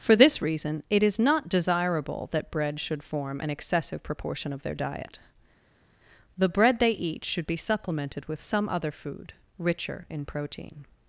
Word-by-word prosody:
For 225 - +7
this 265 +7 +9
reason 155 0 -2
it 205 0 +4
is 210 0 +3
not 295 +6 +4
desirable 175 -4 0
that 155 -2 -2
bread 150 -1 -2
should 150 -1 -4
form 140 -2 -5
an 155 - -3
excessive 165 +3 -1
proportion 150 -1 -6
of 135 - -9
their 75 - -4
diet. 75 - -7 1.2
The 190 0 +4
bread 220 +7 +5
they 235 -1 +5
eat 170 -7 -4
should 175 -4 -2
be 165 - -2
supplemented 155 -8 -2
with 155 -1 -5
some 210 -1 +1
other 165 -4 -2
food 145 -1 -12 0.2
richer 175 0 -3
in 150 -2 -7
protein. 145 0 -9
160 Hz, 170 wpm, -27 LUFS, 150-200 Hz, 1.2 s, this